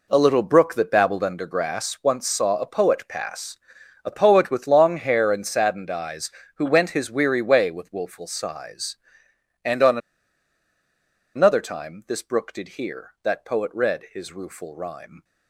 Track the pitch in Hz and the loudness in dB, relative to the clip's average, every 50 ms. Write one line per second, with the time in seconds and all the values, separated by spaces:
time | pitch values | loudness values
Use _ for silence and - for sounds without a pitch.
0 | _ _ - 143 143 143 135 127 107 90 143 160 165 - - 120 110 - - 104 | _ _ 2 4 4 4 4 2 0 6 6 6 6 6 0 -2 -2 2 4 4
1 | 98 92 101 95 101 95 90 87 92 82 87 90 85 80 80 104 - - - _ | 4 4 2 -2 -4 -4 -4 -8 -10 -6 -4 -4 -4 -2 -4 -6 -8 -8 -10 _
2 | - 139 127 123 - - - - 117 101 101 - - - - - 202 165 104 - | -2 -2 -2 0 -4 -6 -4 -2 0 0 0 -2 -4 -6 0 2 2 2 2 0
3 | - _ - 78 - - - - - - - _ _ _ - - - - _ _ | -4 _ -10 -8 -8 -8 -10 -12 -14 -14 -16 _ _ _ -20 -20 -20 -20 _ _
4 | _ - - - 190 214 202 190 175 - 131 120 - 139 139 151 160 165 175 156 | _ -12 -2 4 4 6 6 6 4 2 -4 -6 0 4 6 6 6 4 2 -4
5 | 117 135 123 113 113 107 104 101 98 - - 120 107 107 98 98 95 90 90 85 | -4 -2 0 2 2 0 0 -2 -4 -4 -2 0 0 0 -2 -4 -10 -8 -8 -8
6 | 82 80 80 80 - - - - - _ _ - 151 139 143 165 180 175 - 151 | -8 -10 -10 -10 -12 -14 -14 -18 -20 _ _ -4 -2 2 2 2 2 2 -4 -4
7 | 123 110 113 135 147 139 131 123 113 110 135 123 104 90 82 87 87 _ - 95 | -6 -4 -2 -2 0 0 0 -2 2 4 4 4 4 0 -4 -8 -14 _ -8 -8
8 | 90 87 - - 87 - - - - 90 78 73 67 - - - - - - _ | -8 -8 -10 -16 -14 -12 -10 -8 -8 -8 -10 -12 -14 -16 -14 -12 -12 -12 -12 _
9 | _ _ _ _ _ _ _ _ _ _ _ _ _ 120 123 127 135 131 120 117 | _ _ _ _ _ _ _ _ _ _ _ _ _ -4 0 4 4 4 4 2
10 | _ _ _ _ _ _ _ _ _ _ _ _ _ _ _ _ _ _ _ _ | _ _ _ _ _ _ _ _ _ _ _ _ _ _ _ _ _ _ _ _
11 | _ _ _ _ _ _ _ 131 175 202 147 113 - - 95 78 71 78 85 101 | _ _ _ _ _ _ _ 2 2 4 4 2 -4 -6 -12 -10 -12 -14 -16 -18
12 | _ _ 117 - - _ 123 113 110 - _ 110 95 87 - - 127 95 69 - | _ _ -10 -10 -6 _ -2 -2 -2 -4 _ -12 -12 -12 -10 -10 -10 -8 -10 -12
13 | - - _ _ _ 104 98 - _ - 127 110 90 - - 113 123 110 87 78 | -16 -20 _ _ _ -4 -4 -4 _ -4 -4 -4 -4 -4 -4 -2 -2 -2 -2 -4
14 | - - _ 98 87 80 85 95 92 82 - - 90 80 73 80 90 87 78 69 | -8 -14 _ -14 -14 -12 -14 -14 -14 -14 -14 -16 -16 -16 -12 -12 -12 -12 -12 -16
15 | - 60 76 - _ _ _ _ _ | -20 -20 -20 -20 _ _ _ _ _